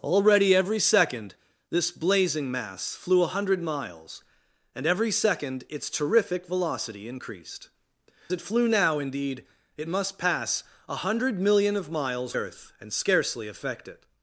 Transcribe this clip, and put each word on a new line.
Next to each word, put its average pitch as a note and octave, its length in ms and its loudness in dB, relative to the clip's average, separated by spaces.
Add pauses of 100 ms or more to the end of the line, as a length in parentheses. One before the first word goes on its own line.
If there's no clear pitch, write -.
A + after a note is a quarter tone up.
Already G3+ 520 6
every F#3+ 240 2
second B2+ 560 2 (340)
this E3 220 0
blazing D#3+ 580 0
mass A2 460 -6
flew F3+ 260 2
a E3 120 0
hundred F#3+ 280 0
miles, A2 640 -6 (500)
and C3 140 -4
every G3 240 2
second C3+ 580 0
its D3 220 -8
terrific F3+ 560 2
velocity C3 600 -2
increased. A#2 640 -12 (640)
It E3+ 100 -2
flew A#3 260 2
now, F3+ 300 2
indeed, C#3 480 -4 (320)
it D#3+ 100 -8
must F#3 300 -4
pass D3 460 -2 (260)
a C#3 60 -4
hundred A3 440 -2
million G3+ 360 4
of D#3+ 160 -6
miles B2+ 440 -4
earth G#2+ 460 -6
and G#2+ 120 -12
scarcely B2+ 560 0
affect A#2+ 400 -8
it. F2 160 -18 (180)